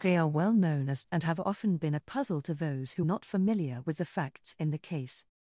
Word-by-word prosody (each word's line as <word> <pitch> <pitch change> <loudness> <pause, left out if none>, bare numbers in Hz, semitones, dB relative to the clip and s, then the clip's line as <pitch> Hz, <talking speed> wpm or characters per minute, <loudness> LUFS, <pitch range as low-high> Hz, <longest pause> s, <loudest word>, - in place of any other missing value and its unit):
They 185 -3 +5
are 155 -2 +3
well 185 +8 +4
known 155 -10 +4
as" 135 -2 0
"and 170 -2 +1
have 165 +2 +1
often 200 0 +1
been 155 -2 0
a - - -2
puzzle 220 - -2
to 165 +4 -3
those 140 -4 -3
who 180 - -1
not 195 +7 0
familiar 190 - +1
with 160 -2 -3
the 175 - -1
facts 150 -5 -5
in 155 -2 0
the 155 - -3
case. 135 -8 -5
165 Hz, 240 wpm, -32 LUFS, 150-190 Hz, -, They